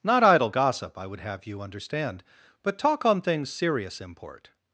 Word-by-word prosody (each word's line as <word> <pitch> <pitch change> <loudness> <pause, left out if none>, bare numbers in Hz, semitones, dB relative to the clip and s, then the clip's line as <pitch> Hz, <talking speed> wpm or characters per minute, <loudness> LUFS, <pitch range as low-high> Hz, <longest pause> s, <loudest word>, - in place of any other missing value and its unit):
Not 235 +4 +4
idle 180 - +7
gossip, 130 +2 -1
I 95 - -10
would 100 0 -12
have 100 -2 -10
you 100 -1 -11
understand; 105 +1 -7 0.4
but 200 0 -3
talk 295 -1 +1
on 210 -5 +4
things 150 -7 -2
serious 135 - -3
import. 90 -3 -17
135 Hz, 180 wpm, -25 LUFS, -, 0.4 s, idle